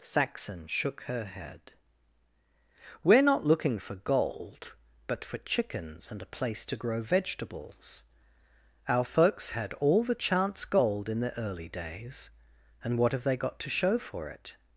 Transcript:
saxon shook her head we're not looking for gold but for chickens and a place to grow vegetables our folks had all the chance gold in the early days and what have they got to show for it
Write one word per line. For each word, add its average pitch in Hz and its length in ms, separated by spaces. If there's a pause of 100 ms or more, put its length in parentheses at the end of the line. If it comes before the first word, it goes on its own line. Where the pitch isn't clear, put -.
saxon 98 640
shook - 340
her 120 240
head 85 480 (1300)
we're 214 180
not 277 240
looking 147 320
for - 180
gold 95 800 (340)
but - 180
for - 160
chickens 82 720
and 104 100
a - 60
place - 380
to - 100
grow 113 260
vegetables - 1000 (840)
our 123 160
folks - 500
had 110 220
all 170 300
the 240 100
chance 190 520
gold 104 420
in 110 120
the 120 180
early 92 320
days 92 600 (540)
and 120 140
what 117 140
have 123 120
they 131 140
got - 220
to - 100
show 196 280
for 85 300
it - 280 (200)